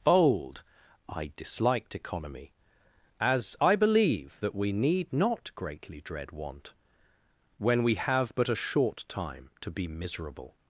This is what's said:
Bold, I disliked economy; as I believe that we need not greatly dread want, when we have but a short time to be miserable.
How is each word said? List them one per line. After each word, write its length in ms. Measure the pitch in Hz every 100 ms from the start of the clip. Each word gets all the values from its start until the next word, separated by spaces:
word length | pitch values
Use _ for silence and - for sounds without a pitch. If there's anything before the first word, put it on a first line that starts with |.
Bold, 600 | - 185 156 98 67 65 - _ _ _ -
I 240 | - 76
disliked 580 | - - - 113 123 -
economy; 600 | - - 87 73 67 69 _ _ _ _ _ _ _
as 360 | 113 131 - -
I 140 | 156
believe 640 | 196 214 220 202 95 69 -
that 140 | 104
we 180 | 95 101
need 400 | 98 135 185 170
not 380 | 135 214 233 -
greatly 460 | - 92 76 - 78
dread 320 | - 76 69
want, 420 | 78 73 67 - _ _ _ _ _ _ _ _ _
when 240 | 110 120
we 120 | 120
have 380 | 110 - 131 127
but 140 | - 123
a 40 |
short 500 | 113 - 151 120 - -
time 420 | - 82 65 67 _
to 100 | -
be 180 | 85 85
miserable. 680 | 80 87 - 78 69 65 _